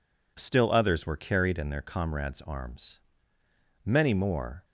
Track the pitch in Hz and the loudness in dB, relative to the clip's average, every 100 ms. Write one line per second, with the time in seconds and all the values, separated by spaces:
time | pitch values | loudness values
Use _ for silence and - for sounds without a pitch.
0 | _ _ _ - - 131 117 113 104 82 | _ _ _ -4 2 4 6 4 4 0
1 | - 76 - 98 92 82 73 71 - 92 | -2 -8 0 2 2 0 -4 -6 -6 -4
2 | 82 73 71 65 - 69 62 64 - - | -2 -2 -4 -8 -8 -8 -8 -12 -16 -20
3 | _ _ _ _ _ _ _ _ 101 135 | _ _ _ _ _ _ _ _ 0 2
4 | 151 95 98 80 62 78 _ | 4 2 0 -2 -4 -10 _